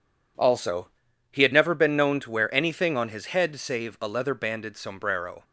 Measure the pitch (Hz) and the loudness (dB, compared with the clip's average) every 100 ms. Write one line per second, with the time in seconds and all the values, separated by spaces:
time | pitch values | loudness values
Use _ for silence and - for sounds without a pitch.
0 | _ _ _ - 123 120 107 87 92 _ | _ _ _ 2 2 2 -2 -6 -8 _
1 | _ _ _ - 131 147 156 156 151 147 | _ _ _ 4 6 6 4 2 2 4
2 | 143 143 123 110 110 135 165 156 175 135 | 2 2 -2 -2 0 2 0 0 0 0
3 | 117 107 - 180 170 143 - 120 113 - | -2 -6 -4 0 0 -4 -6 -4 -6 -6
4 | 107 113 127 127 110 110 107 101 110 98 | -4 -2 -2 -2 -4 -4 -8 -10 -12 -6
5 | 104 92 87 - _ | -2 -2 -4 -12 _